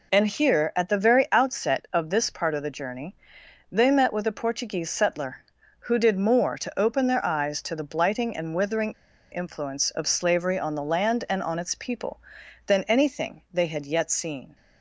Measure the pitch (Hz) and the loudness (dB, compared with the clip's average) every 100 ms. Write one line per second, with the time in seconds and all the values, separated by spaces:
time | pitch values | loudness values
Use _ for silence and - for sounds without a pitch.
0 | _ 196 214 - 294 160 156 - 185 202 | _ 2 2 2 2 4 2 0 0 2
1 | 214 254 - 220 262 - 156 135 - 175 | 4 4 4 2 2 -2 -2 -2 0 -4
2 | 160 202 - - 165 151 147 139 135 127 | 0 -2 -2 -2 -2 -2 -4 -6 -8 -8
3 | 160 - _ - - - _ 185 254 277 | -10 -14 _ -20 -20 -20 _ 2 4 4
4 | 262 214 214 208 226 226 220 185 165 - | 2 0 -4 -2 -4 -4 -6 -6 -6 0
5 | 208 - 135 - _ _ _ _ - 233 | -2 0 -8 -8 _ _ _ _ -2 2
6 | 226 190 202 247 156 139 - - 214 277 | 2 2 4 4 2 -2 -6 0 0 2
7 | 254 254 180 156 147 147 - 160 147 160 | 0 0 0 0 -2 -4 -6 -8 -6 0
8 | 175 214 233 - 165 165 196 220 214 - | 0 2 -4 -4 -4 -2 -2 -2 -4 -8
9 | _ _ _ - 180 - 139 139 - - | _ _ _ -8 -8 -6 -8 -4 -4 -2
10 | 160 - 175 175 180 185 156 151 147 165 | -4 0 2 2 2 -2 -2 -4 -2 0
11 | 208 240 - 190 165 165 175 - - - | 0 0 -2 -2 -2 -4 -6 -8 -6 -6
12 | - - - - - - - 196 - 240 | -6 -10 -20 -20 -20 -20 0 0 4 2
13 | 285 - 143 160 _ 180 170 156 143 165 | 2 0 -8 -8 _ -2 0 -2 -2 -2
14 | 160 - 170 139 - - _ _ | 0 -4 -6 -8 -12 -20 _ _